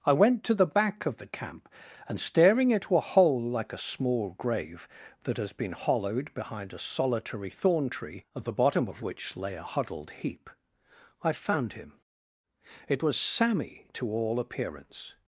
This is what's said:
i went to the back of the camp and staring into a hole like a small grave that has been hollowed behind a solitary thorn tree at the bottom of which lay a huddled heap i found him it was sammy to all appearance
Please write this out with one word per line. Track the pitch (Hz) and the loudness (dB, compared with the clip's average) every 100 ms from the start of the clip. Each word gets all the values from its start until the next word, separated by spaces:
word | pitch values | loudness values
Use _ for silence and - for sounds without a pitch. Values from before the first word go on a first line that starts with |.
i | - | 4
went | 143 220 247 | 6 6 4
to | - | 0
the | 208 | 2
back | 175 202 214 208 | 4 4 0 -2
of | 156 117 | -6 -4
the | - | -12
camp | - 180 - _ - - - - | -10 -10 -10 _ -20 -20 -20 -10
and | 98 | -6
staring | - - 175 233 254 | 0 8 8 8 4
into | 214 - 175 | 2 2 0
a | |
hole | - 196 175 131 | 6 6 6 4
like | 117 120 107 | 0 -2 -4
a | 98 | -8
small | - - 127 123 101 | -10 -4 0 0 -2
grave | 95 120 113 78 87 - - - _ | -4 -2 -2 -4 -12 -18 -20 -20 _
that | - 120 | -6 -4
has | 101 | -4
been | - 104 | -6 -8
hollowed | 87 - 123 98 113 147 | -4 -2 0 0 -4 -6
behind | - - 110 95 | -10 -8 -10 -10
a | 95 | -10
solitary | - - 135 113 - 104 98 | -8 -2 0 0 -4 -8 -8
thorn | - 190 170 135 | 0 2 2 -2
tree | - 78 92 _ | -6 -10 -12 _
at | 139 | -8
the | 117 | -6
bottom | 107 131 175 110 | 2 2 2 -2
of | 82 | -4
which | 107 - - | -6 -6 -10
lay | - 98 | -6 -6
a | 87 | -6
huddled | 82 147 127 82 76 | -4 -4 -4 -6 -10
heap | - 156 82 - - _ _ _ - - _ | -8 -8 -8 -18 -20 _ _ _ -20 -20 _
i | 160 | -2
found | 151 - 170 117 | -2 -2 0 -2
him | 104 73 _ _ _ _ _ _ _ - - - | -6 -16 _ _ _ _ _ _ _ -20 -20 -4
it | 139 | 0
was | 156 - | 0 0
sammy | - - 233 202 110 - _ | -2 0 0 0 -4 -10 _
to | - 117 | -6 -4
all | 110 110 117 | -2 -2 -2
appearance | 120 - 101 73 - - - - _ | -4 -6 -6 -8 -16 -18 -18 -20 _